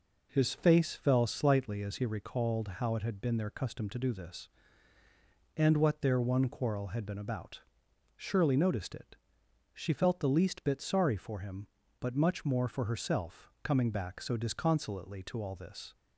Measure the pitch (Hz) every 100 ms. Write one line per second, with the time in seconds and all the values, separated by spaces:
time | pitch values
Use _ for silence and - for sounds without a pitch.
0 | _ _ _ 139 123 - 180 170 160 -
1 | - 127 117 - 147 135 120 101 101 -
2 | 123 107 - 127 117 113 104 92 120 113
3 | 113 101 120 117 107 - 127 - 107 120
4 | 127 98 87 - - _ _ _ _ _
5 | _ _ _ _ _ - 156 151 151 -
6 | 135 127 120 127 131 - 120 104 98 110
7 | 101 101 104 101 - - _ _ _ _
8 | _ _ - 190 160 131 185 127 - -
9 | - - _ _ _ _ _ - - 147
10 | 185 180 139 143 185 - - 135 - 190
11 | 170 104 - 104 101 95 104 _ _ _
12 | 127 127 165 175 147 127 123 - 110 117
13 | - 143 85 - - _ - 135 120 104
14 | 90 - - 120 113 - 165 160 - 95
15 | 87 98 92 117 101 92 90 - - _
16 | _